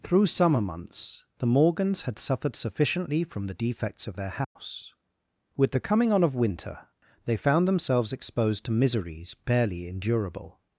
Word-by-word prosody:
Through 190 +3 +4
summer 170 - +4
months 90 -4 -4
the 125 - -2
Morgans 170 +9 +3
had 115 -4 -5
suffered 135 -2 -1
sufficiently 155 - 0
from 105 -12 -7
the 95 - -8
defects 115 -3 -4
of 105 - -9
their 95 0 -6
house; 95 - -8 0.6
with 135 -1 +3
the 130 - +1
coming 220 - +2
on 195 -3 +4
of 150 -6 +2
winter, 115 -8 -3 0.4
they 115 -2 0
found 155 - +3
themselves 130 - +2
exposed 110 -4 -1
to 115 - -4
miseries 100 -9 0
barely 115 -9 0
endurable. 95 +1 -4
120 Hz, 155 wpm, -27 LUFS, 105-160 Hz, 0.6 s, Through